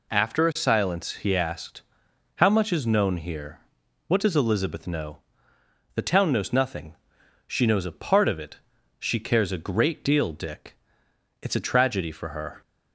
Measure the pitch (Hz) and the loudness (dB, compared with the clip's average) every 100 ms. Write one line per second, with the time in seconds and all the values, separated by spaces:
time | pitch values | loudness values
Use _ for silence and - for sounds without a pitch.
0 | _ 107 110 - 165 - - 110 98 85 | _ 0 0 2 0 2 2 4 2 -2
1 | - - 101 92 82 82 - - _ _ | -8 -4 0 0 0 -4 -12 -18 _ _
2 | _ _ _ - 185 220 208 165 117 110 | _ _ _ 2 4 4 0 -2 2 2
3 | 98 90 80 78 73 - _ _ _ _ | 2 -2 -4 -8 -10 -14 _ _ _ _
4 | _ 196 208 156 113 104 92 82 - 82 | _ 0 2 2 2 2 0 -4 -6 -6
5 | 76 76 _ _ _ _ _ _ _ - | -6 -12 _ _ _ _ _ _ _ -8
6 | - 185 185 117 95 127 131 - 80 - | 0 2 4 2 2 0 0 -6 -12 -20
7 | _ _ _ _ _ - 117 104 87 - | _ _ _ _ _ 0 2 2 0 -8
8 | - 196 165 80 76 - _ _ _ _ | 2 2 4 -2 -8 -16 _ _ _ _
9 | - 113 - 117 95 90 90 95 143 - | -6 -6 2 2 2 -2 -2 0 0 0
10 | - 147 101 78 80 73 - _ _ _ | 0 0 0 -4 -8 -10 -16 _ _ _
11 | _ _ _ _ - 113 - 123 127 104 | _ _ _ _ -6 -4 0 2 2 0
12 | 82 - 82 76 76 - _ _ _ | -4 -8 -8 -6 -8 -12 _ _ _